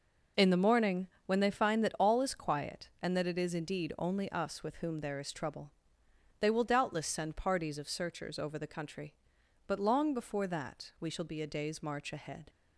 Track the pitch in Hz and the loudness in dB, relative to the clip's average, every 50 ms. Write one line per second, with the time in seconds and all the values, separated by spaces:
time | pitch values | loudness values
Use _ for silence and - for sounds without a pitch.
0 | _ _ _ _ _ _ _ - 196 185 180 180 190 214 233 240 226 202 185 180 | _ _ _ _ _ _ _ 6 6 8 8 6 6 6 6 6 4 2 2 0
1 | 185 - _ _ _ - 190 196 202 202 202 - 220 208 220 226 220 202 - - | -4 -6 _ _ _ 0 2 4 4 2 2 2 2 2 4 4 2 2 4 4
2 | 190 208 226 247 269 269 - - - - 151 147 139 - - - - - _ _ | 6 6 6 4 2 0 -4 -4 0 0 0 0 0 -4 -8 -12 -18 -20 _ _
3 | - 180 180 180 180 180 170 180 180 175 170 170 165 156 196 185 165 156 - - | -2 0 0 2 0 0 0 0 0 0 -2 -4 -2 -2 -2 -4 -2 -4 -4 -2
4 | 165 175 190 202 196 - - 170 160 - - - - 160 - - - 170 160 156 | -2 0 0 -2 -2 -2 -2 -4 -4 -4 -6 -8 -10 -10 -8 -6 -6 -4 -4 -4
5 | 151 143 143 139 139 - - - - 151 143 143 147 147 _ _ _ _ _ _ | -4 -4 -6 -6 -8 -10 -8 -4 -6 -6 -4 -8 -14 -14 _ _ _ _ _ _
6 | _ _ _ _ _ _ _ _ 214 208 226 233 240 - 240 254 262 214 - 165 | _ _ _ _ _ _ _ _ 2 4 4 4 2 4 4 4 4 2 0 -4
7 | 147 - - - 156 156 156 - - 190 185 180 165 156 143 147 143 - - - | -2 -2 -4 -4 -4 -4 -6 -2 0 0 0 2 0 -2 -6 -8 -8 -8 -4 -4
8 | 180 170 - - - - 151 - 151 147 151 151 151 - - 165 151 147 - 160 | -4 -6 -6 -8 -10 -8 -6 -4 -6 -4 -4 -6 -8 -8 -8 -8 -8 -8 -10 -12
9 | 147 147 _ _ _ _ _ _ _ _ _ _ _ - 196 202 202 208 247 285 | -12 -12 _ _ _ _ _ _ _ _ _ _ _ -4 -2 0 4 4 4 4
10 | 302 311 277 240 - - - 202 196 185 175 156 131 - - - - - _ _ | 4 2 0 -2 -4 -2 -2 -2 0 0 -2 -4 -4 -6 -10 -14 -16 -18 _ _
11 | 170 160 - - 170 156 160 156 156 147 147 151 147 151 156 - - 151 143 143 | -6 -6 -4 -4 -6 -6 -4 -6 -6 -4 -4 -4 -4 -4 -6 -6 -6 -6 -6 -6
12 | - - - 143 - - 139 160 151 - _ _ _ _ _ | -6 -8 -10 -10 -10 -12 -14 -14 -14 -20 _ _ _ _ _